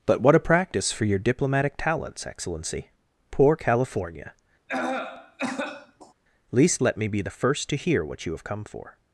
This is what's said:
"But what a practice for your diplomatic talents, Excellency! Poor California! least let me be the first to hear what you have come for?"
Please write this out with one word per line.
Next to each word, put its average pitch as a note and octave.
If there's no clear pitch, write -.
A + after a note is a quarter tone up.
"But F#2
what C3+
a D#3+
practice E3
for -
your G2+
diplomatic C#3
talents, -
Excellency! -
Poor D3
California! A2+
least C3+
let A#2+
me G#2+
be G2+
the E2+
first -
to D3+
hear C3
what C2+
you E2+
have D#2
come G#2
for?" -